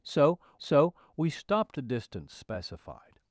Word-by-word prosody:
So 160 +3 +4 0.2
so 160 +3 +5 0.2
we 160 +1 +1
stopped 205 +2 -1
the 145 - -6
distance 115 - -7
specified. - - -12
155 Hz, 125 wpm, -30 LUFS, 125-175 Hz, 0.2 s, so